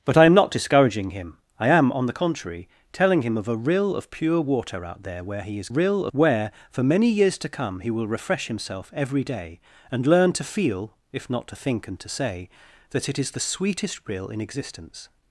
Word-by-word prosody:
But - - +2
I 160 - +12
am 165 +2 +10
not 200 0 +7
discouraging 115 -9 +4
him; 90 -5 -12 0.2
I - - +1
am, 155 -6 +7
on 130 -2 -2
the 120 - -2
contrary, 95 - -4 0.2
telling 185 -2 +4
him 115 -2 -2
of 110 +2 -4
a 115 - -1
rill 185 - +1
of - - -8
pure 165 +1 0
water 120 - -3
out 95 +3 -13
there 90 -2 -10
where 100 0 -7
he 105 +1 -8
is 95 - -9
rill, 185 +9 +1
where, 130 -8 +3 0.2
for 130 - -3
many 190 - +4
years 200 -4 +3
to 160 - -6
come, 105 -11 -6
he 115 - -4
will 115 0 -3
refresh 115 - -3
himself 100 -4 -8
every 140 -1 -1
day, 90 - -9 0.3
and 130 +2 -3
learn 180 +2 +6
to - - -3
feel 110 - -3 0.2
(if 135 - -8
not 120 -2 -4
to - - -13
think 125 -7 -4
and 95 -2 -11
to - - -14
say) 95 -11 -5 0.4
that - - -2
it 140 +1 -4
is 135 -1 -2
the - - -3
sweetest 195 - -3
rill 95 -2 -7
in 110 +1 -8
existence. 110 -8 -10
125 Hz, 220 wpm, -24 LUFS, 100-160 Hz, 0.4 s, I